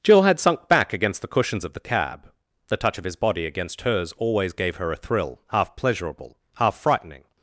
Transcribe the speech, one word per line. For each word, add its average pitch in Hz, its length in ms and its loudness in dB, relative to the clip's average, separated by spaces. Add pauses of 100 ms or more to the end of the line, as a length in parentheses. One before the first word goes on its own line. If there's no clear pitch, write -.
Jill 202 200 8
had 190 160 4
sunk - 280 0
back 147 260 2
against 101 280 -2
the - 60 -12
cushions 113 360 -2
of 78 100 -8
the - 60 -10
cab. 76 520 -4 (380)
The 104 80 -2
touch - 200 -2
of 92 60 -12
his 90 140 -8
body 85 280 -2
against 85 360 -8
hers 98 360 -2
always 104 360 -2
gave 90 240 -4
her 87 160 -4
a 80 40 -6
thrill, 87 520 -4
half 101 260 -2
pleasurable, 98 640 -6 (180)
half 113 200 0
frightening. 82 480 -2 (200)